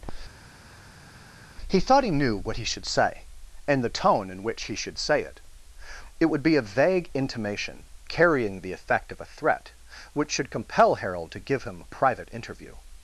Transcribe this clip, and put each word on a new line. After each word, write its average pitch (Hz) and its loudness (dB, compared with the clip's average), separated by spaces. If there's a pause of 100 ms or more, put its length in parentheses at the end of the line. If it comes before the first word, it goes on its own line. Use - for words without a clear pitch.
(1700)
He 190 4
thought 262 6
he 226 0
knew 139 4
what 104 -4
he 113 -4
should - -4
say, - 2 (380)
and 135 4
the - -2
tone 131 4
in 92 -10
which 113 -4
he 110 -6
should - -8
say 143 2
it. - -12 (800)
It 165 6
would 151 2
be 156 6
a 104 0
vague 170 4
intimation, 113 -4 (220)
carrying 123 2
the 92 -6
effect - -2
of - -12
a - -14
threat, - -2 (400)
which 147 0
should - -4
compel 170 4
Harold 90 -6
to - -12
give 135 -2
him 90 -10
a - -18
private 107 0
interview. - -12 (260)